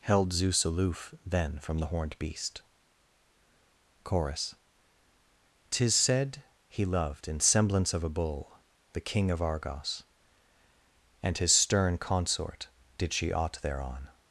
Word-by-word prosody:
Held 95 Hz, -3 st, +3 dB
Zeus 90 Hz, +1 st, +3 dB
aloof 90 Hz, -, -2 dB
then 90 Hz, -5 st, -2 dB
from 80 Hz, -, -6 dB
the 80 Hz, -, -2 dB
horned 80 Hz, -3 st, -5 dB
beast? 80 Hz, +1 st, -6 dB, 1.4 s
Chorus. 80 Hz, -4 st, -2 dB, 1.1 s
Tis 120 Hz, -4 st, +3 dB
said, 135 Hz, +2 st, +3 dB, 0.2 s
he 105 Hz, -, -3 dB
loved, 85 Hz, -6 st, -3 dB
in 75 Hz, 0 st, -6 dB
semblance 100 Hz, +1 st, +5 dB
of 85 Hz, -, -3 dB
a 85 Hz, -, -2 dB
bull 75 Hz, -3 st, -6 dB, 0.4 s
The -, -, -6 dB
King 95 Hz, -3 st, 0 dB
of 85 Hz, 0 st, -3 dB
Argos. 80 Hz, -2 st, -4 dB, 1.2 s
And -, -, -1 dB
his 85 Hz, -1 st, +4 dB
stern 95 Hz, -1 st, +6 dB
consort, 90 Hz, 0 st, -2 dB, 0.3 s
did -, -, -3 dB
she -, -, 0 dB
aught 80 Hz, +1 st, -3 dB
thereon 70 Hz, -1 st, -7 dB
85 Hz, 125 wpm, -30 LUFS, 80-95 Hz, 1.4 s, stern